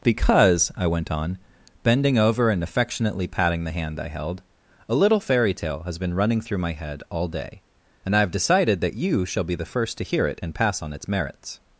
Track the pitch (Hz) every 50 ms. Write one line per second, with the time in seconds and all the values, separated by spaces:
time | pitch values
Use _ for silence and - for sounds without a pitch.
0 | - 120 110 - - - 226 170 117 95 87 87 - - - - 92 85 85 85
1 | 82 - 82 76 78 85 92 92 - - - _ _ - _ - _ 120 117 135
2 | 139 143 135 117 107 110 110 120 120 113 104 90 85 - - 127 120 - - -
3 | 113 107 - 98 92 85 - - 90 85 85 85 85 82 78 85 80 78 78 78
4 | - 78 80 78 76 80 90 92 _ _ _ _ _ _ _ _ - - 117 139
5 | 190 214 220 208 - - 131 123 117 104 90 - - 80 73 76 85 90 82 82
6 | 92 87 87 92 101 113 117 113 113 - 104 92 87 85 82 78 80 73 71 69
7 | - _ - 82 87 87 80 78 - - - - _ _ _ _ _ _ _ _
8 | - 95 101 104 104 90 82 95 - - 175 196 180 120 101 85 87 87 - 110
9 | 165 196 170 104 90 - - 107 87 82 87 78 85 - - 123 117 - - -
10 | - - - 165 95 73 - - - 85 73 - 113 107 - - 82 76 73 71
11 | - - 101 95 78 69 - _ - - - - _ _ _